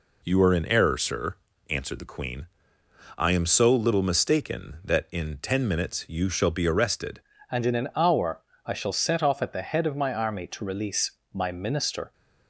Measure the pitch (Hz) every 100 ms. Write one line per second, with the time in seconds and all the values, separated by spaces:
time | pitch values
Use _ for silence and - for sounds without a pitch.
0 | _ _ - 92 92 90 80 113 87 65
1 | - 60 67 - _ _ - 69 62 57
2 | - - 67 64 85 _ _ _ _ _
3 | - - 85 90 82 - 120 127 113 101
4 | 92 92 - 151 - - - 73 - 80
5 | - 87 78 71 - 135 120 82 - -
6 | - 80 95 - 87 85 82 85 113 -
7 | 85 - _ _ - 123 120 120 135 156
8 | 175 139 87 - _ _ - 104 104 -
9 | - 165 147 139 120 92 - 160 160 143
10 | 135 110 113 101 87 - 98 98 107 -
11 | - _ _ 95 90 90 101 147 - -
12 | - _ _ _